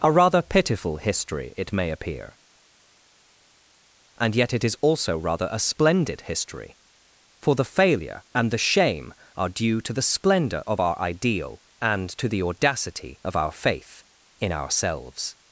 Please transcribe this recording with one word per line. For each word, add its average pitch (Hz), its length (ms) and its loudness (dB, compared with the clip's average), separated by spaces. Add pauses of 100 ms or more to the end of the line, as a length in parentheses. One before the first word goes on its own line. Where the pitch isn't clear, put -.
A 156 80 6
rather 180 300 6
pitiful 101 560 0
history 76 580 -2
it 95 160 -6
may 92 200 0
appear! 69 460 -8 (1800)
And 113 200 2
yet 120 160 2
it 117 100 0
is 113 160 0
also 147 380 2
rather 82 340 0
a 110 80 -4
splendid 156 640 2
history! - 560 -8 (640)
For 143 140 4
the 127 100 0
failure 104 580 0 (100)
and 117 180 2
the 117 60 0
shame 101 560 0 (220)
are 92 140 -2
due 113 320 0
to - 100 -8
the 123 100 -2
splendour 156 640 0
of 104 160 0
our 90 200 0
ideal 87 600 -2 (220)
and 101 260 0 (100)
to 123 100 -4
the 101 160 0
audacity 87 800 -4
of 92 120 -6
our 78 160 0
faith - 520 -6 (360)
in 98 120 -2
ourselves. 71 880 -4 (140)